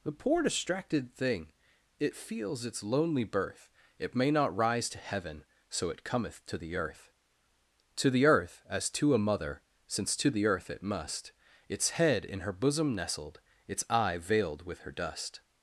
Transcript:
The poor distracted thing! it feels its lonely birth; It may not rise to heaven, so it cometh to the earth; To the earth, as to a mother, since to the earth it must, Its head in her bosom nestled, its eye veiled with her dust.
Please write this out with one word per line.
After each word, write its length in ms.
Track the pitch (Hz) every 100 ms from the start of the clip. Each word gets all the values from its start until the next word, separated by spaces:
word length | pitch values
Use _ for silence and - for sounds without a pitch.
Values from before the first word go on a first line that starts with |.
The 80 | 156
poor 300 | 147 254 339
distracted 720 | 285 - - 185 - 151 123
thing! 400 | - 131 101 78 _ _ _ _ _
it 160 | 147
feels 500 | - - 226 101 120
its 160 | 120 -
lonely 420 | 104 131 165 143
birth; 460 | 107 101 87 - - _ _ _
It 160 | 90
may 160 | 120 135
not 240 | 151 131
rise 340 | 95 113 117 113
to 80 | -
heaven, 460 | - 101 85 78 - _ _
so 200 | - 87
it 160 | -
cometh 400 | - 123 95 -
to 120 | - 85
the 200 | 80 90
earth; 340 | 78 - - _ _ _ _ _ _ _ _ -
To 120 | 139
the 160 | 127
earth, 360 | 143 123 87 -
as 240 | - 98 -
to 220 | - 147
a 40 | 120
mother, 440 | 104 101 76 69 _ _ _
since 280 | - 98
to 140 | - 143
the 140 | 104
earth 240 | 104 90 -
it 120 | -
must, 520 | 95 98 80 - - _ _ - _
Its 220 | 98 -
head 320 | - 165 107
in 160 | - 95
her 120 | 101
bosom 420 | 92 131 147 151
nestled, 460 | 104 85 - 76 - _ _ -
its 160 | - -
eye 280 | 117 101 87
veiled 440 | 82 107 90 76
with 180 | 87 82
her 120 | 78
dust. 480 | 73 82 - - - _ _